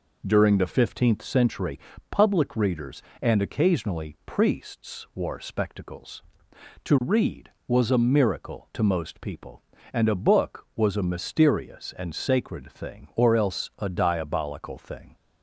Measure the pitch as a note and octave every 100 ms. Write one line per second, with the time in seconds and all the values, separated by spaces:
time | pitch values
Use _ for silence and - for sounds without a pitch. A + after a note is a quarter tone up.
0 | _ _ G2 G#2 G#2+ G2+ F#2 - A#2 -
1 | B2+ G#2 - C3 A#2+ - F2 C#2+ - -
2 | _ - G#3 G3 - G#2+ G2+ E2 C#2 -
3 | - - B2 A2 G2 - F3+ E3 G#2 E2
4 | D#2+ - - - A3+ - - - - -
5 | - - E2+ C#2 - - F#2+ - - D#2
6 | - - - _ _ - - - - C#3
7 | B2+ A3 D3 - - _ - B2 A#2 B2
8 | A#2+ C#3+ A#2+ D2+ - C#2 _ - G#2+ F2+
9 | D#2+ - A2 E2+ - A#1+ _ _ - A#2+
10 | A2 G2 B2 G3+ E2+ - _ - G#2+ G2
11 | F2+ F2 - - D#3 A2+ - - - -
12 | E2+ - - C3 - E2 B1+ - C#2 -
13 | - - A#2+ A2+ G2+ - - - G2 F2
14 | F2+ E2+ D#2 D#2+ D2 D2 - C#2 - -
15 | - _ _ _